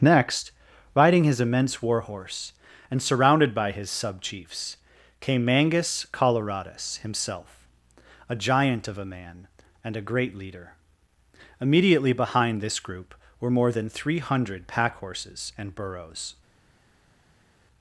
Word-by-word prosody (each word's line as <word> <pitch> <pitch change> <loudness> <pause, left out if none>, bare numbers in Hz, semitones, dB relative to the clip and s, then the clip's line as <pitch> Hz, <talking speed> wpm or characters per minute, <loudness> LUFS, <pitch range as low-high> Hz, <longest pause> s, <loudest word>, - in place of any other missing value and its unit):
Next, - - +5 0.4
riding 165 +4 +8
his 140 -4 +3
immense 125 +2 +1
war 115 -1 +1
horse 100 -5 -10 0.4
and 130 0 -2
surrounded 135 0 +5
by 105 -2 -1
his 100 -1 -9
sub 100 -2 -4
chiefs, 95 -4 -8 0.5
came 125 -3 0
Mangus 160 +7 +3
Coloradus 105 -7 -1
himself 105 - -6 0.7
a 120 - -4
giant 125 0 +2
of 105 -2 -9
a 100 - -9
man 90 -1 -16 0.4
and 110 -1 -7
a - - -7
great 120 +1 -2
leader. 95 -3 -15 0.9
Immediately 150 -1 +5
behind 120 -3 +1
this 105 0 -2
group 90 -1 -14 0.3
were 120 +1 -1
more 120 -1 +3
than 110 -1 -4
three 150 +8 -3
hundred 120 - -3
pack 115 0 0
horses 95 -2 -9
and 100 -3 -11
burros. 85 - -10
115 Hz, 130 wpm, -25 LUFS, 100-130 Hz, 0.9 s, riding